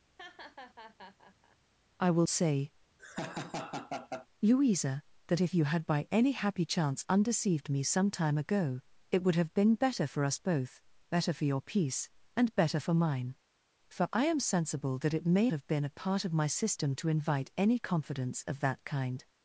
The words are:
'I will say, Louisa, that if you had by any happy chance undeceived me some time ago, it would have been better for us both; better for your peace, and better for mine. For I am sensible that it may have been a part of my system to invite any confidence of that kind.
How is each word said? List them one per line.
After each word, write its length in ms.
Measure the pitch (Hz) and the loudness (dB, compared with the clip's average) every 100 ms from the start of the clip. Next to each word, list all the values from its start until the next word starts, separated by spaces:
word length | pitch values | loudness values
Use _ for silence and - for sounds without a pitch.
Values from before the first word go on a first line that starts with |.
| _ - 359 - 294 294 247 247 220 214 196 196 196 _ _ _ _ _ _ _ | _ -20 -20 -18 -20 -18 -20 -20 -20 _ -20 _ -20 _ _ _ _ _ _ _
'I 100 | 170 | 2
will 160 | 170 170 | 2 2
say, 440 | - 165 139 139 _ _ _ - - - - 151 165 160 143 - 139 - 131 - _ | 0 0 0 -4 _ _ _ -16 -12 -10 -10 -10 -10 -8 -12 -10 -12 -10 -14 -14 _
Louisa, 640 | 214 254 277 185 143 139 - - - | 2 4 4 2 0 -4 -10 -20 -2
that 140 | 170 | 0
if 120 | 180 | 2
you 120 | 175 | 2
had 200 | 143 170 | 2 0
by 220 | 160 147 - | 0 -2 2
any 200 | 202 262 | 2 2
happy 340 | 240 202 196 | 2 -2 -2
chance 400 | 165 - 147 135 - | -2 0 0 -2 0
undeceived 600 | 190 214 226 208 156 - | 2 2 0 0 0 0
me 120 | 139 | -2
some 280 | 139 185 196 | 0 0 0
time 260 | - 156 147 | 0 0 0
ago, 440 | 143 202 151 127 - - _ | 0 0 0 -4 -10 -20 _
it 120 | 190 | 0
would 120 | 180 | 2
have 180 | 170 165 | 2 0
been 220 | 196 208 | 2 4
better 300 | 220 262 - | 4 0 0
for 180 | 147 147 | -2 0
us 160 | 139 - | 0 0
both; 440 | 190 151 127 - - - _ | -2 -2 -2 -10 -20 -20 _
better 240 | 175 175 | -2 0
for 120 | 160 | 0
your 160 | 147 139 | 0 0
peace, 500 | - 208 143 - - - - | -2 0 0 -2 -10 -16 -8
and 200 | - 240 | 0 0
better 240 | - 160 156 | 2 2 0
for 140 | - | 2
mine. 420 | 165 165 131 123 131 _ _ _ _ _ | 2 2 0 -4 -10 _ _ _ _ _
For 180 | - 175 | -4 -2
I 120 | 214 | 2
am 140 | 302 320 | 2 0
sensible 600 | - 185 160 143 139 131 | 0 0 0 -2 -4 -2
that 160 | 156 | 0
it 100 | 156 | 0
may 240 | 170 185 240 | 2 4 2
have 180 | 151 - | 0 -2
been 180 | 151 | -2
a 60 | 143 | -2
part 340 | - 190 190 | -4 -2 -2
of 80 | 190 | 0
my 140 | 160 151 | 0 0
system 480 | - 220 - 147 135 | 0 -2 -2 -2 0
to 120 | 160 | 0
invite 420 | 156 151 143 131 - | 0 0 -2 -2 0
any 240 | 202 240 | 2 0
confidence 640 | - 165 - 139 127 - - | 0 -2 -2 -4 -4 -6 -8
of 140 | 135 | -2
that 240 | 135 127 | -2 -4
kind. 400 | - 139 127 127 - _ | -6 -4 -2 -6 -12 _